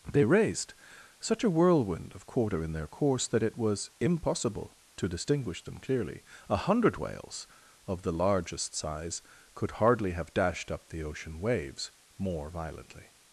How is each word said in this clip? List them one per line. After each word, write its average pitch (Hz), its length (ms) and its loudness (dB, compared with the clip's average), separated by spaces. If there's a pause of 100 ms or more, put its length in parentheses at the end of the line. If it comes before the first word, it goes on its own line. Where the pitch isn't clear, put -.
They 107 160 6
raised 151 480 2 (460)
such - 240 -2
a 240 60 6
whirlwind 160 640 4
of - 100 -16
quarter 101 380 0
in 80 80 -4
their 78 160 -4
course 135 400 0
that 110 160 2
it 110 140 -2
was 107 420 0
impossible 160 760 0 (220)
to 107 100 -2
distinguish 92 560 -2
them - 140 -12
clearly. - 460 -4 (260)
A 104 80 2
hundred 196 400 2
whales - 520 -10 (400)
of 92 160 -4
the 92 100 0
largest 87 600 0
size 78 480 -6 (320)
could - 180 -4
hardly 107 400 4
have 85 220 -6
dashed 90 360 0
up - 180 -8
the 80 140 -8
ocean 80 380 -10
waves 87 500 -4 (260)
more 82 340 -4
violently. - 600 -12 (220)